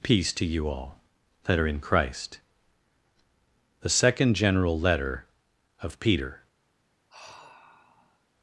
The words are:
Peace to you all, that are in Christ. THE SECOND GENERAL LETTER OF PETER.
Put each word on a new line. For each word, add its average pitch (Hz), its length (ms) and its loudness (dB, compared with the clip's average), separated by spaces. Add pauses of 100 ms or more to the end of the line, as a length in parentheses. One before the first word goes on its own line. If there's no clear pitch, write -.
Peace 98 300 2
to - 140 -4
you 80 200 -4
all, 67 320 -10 (440)
that 87 160 0
are 80 80 0
in 76 120 -4
Christ. - 600 -2 (1400)
THE 107 80 -4
SECOND 123 460 4
GENERAL 92 440 2
LETTER 71 480 0 (560)
OF - 160 -10
PETER. 67 420 -2 (2000)